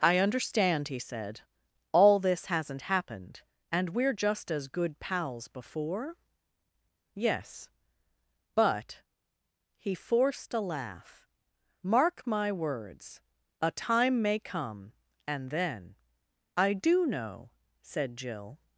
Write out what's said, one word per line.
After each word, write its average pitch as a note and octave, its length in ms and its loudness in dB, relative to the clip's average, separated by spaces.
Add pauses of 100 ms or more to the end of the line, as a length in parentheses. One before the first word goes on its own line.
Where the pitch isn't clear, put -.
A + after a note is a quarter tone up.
"I F3 160 6
understand," F#3+ 680 2
he C3+ 100 -4
said. A2 440 -6 (500)
"All G3+ 280 8
this F#3 260 0
hasn't D#3 380 -4
happened, A#2 600 -6 (280)
and F3 200 0
we're B3 220 0
just G#3 360 -2
as D3 180 -2
good E3+ 320 -4
pals C#3+ 480 -4
before?" E3+ 720 -8 (960)
"Yes." E3 560 -4 (840)
"But...." D3 480 0 (720)
He G3 180 -4
forced B3+ 600 0
a A3+ 60 0
laugh... C3 640 -8 (560)
"mark B3 440 2
my G#3 260 0
words, C3 680 -6 (400)
a E3 100 2
time A#3+ 520 2
may G#3+ 160 2
come, A2 540 -6 (340)
and C3+ 240 -4
then...!" C3+ 460 -4 (600)
"I G3 180 4
do E4+ 320 4
know," A2 440 -4 (320)
said B2+ 340 -4
Jill. A#2 420 -8 (180)